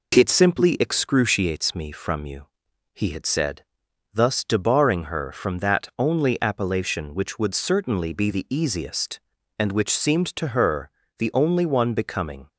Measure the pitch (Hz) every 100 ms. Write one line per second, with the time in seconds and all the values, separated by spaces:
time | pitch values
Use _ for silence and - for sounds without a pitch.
0 | _ - 120 - 180 175 175 147 117 -
1 | - 135 117 - 87 78 - 90 78 73
2 | - 78 73 69 71 _ _ _ _ -
3 | 98 76 - - 73 71 _ _ _ _
4 | _ 107 123 - - 110 95 135 139 90
5 | 78 80 69 - 101 90 98 101 - -
6 | 139 165 139 117 107 101 95 95 90 -
7 | 73 78 98 - 107 - - 190 196 98
8 | 82 82 104 98 - 143 156 95 73 -
9 | - - _ _ _ - 104 101 104 -
10 | - 160 180 - 156 120 98 73 71 _
11 | _ _ 117 - 160 175 175 131 120 110
12 | 107 - 80 69 67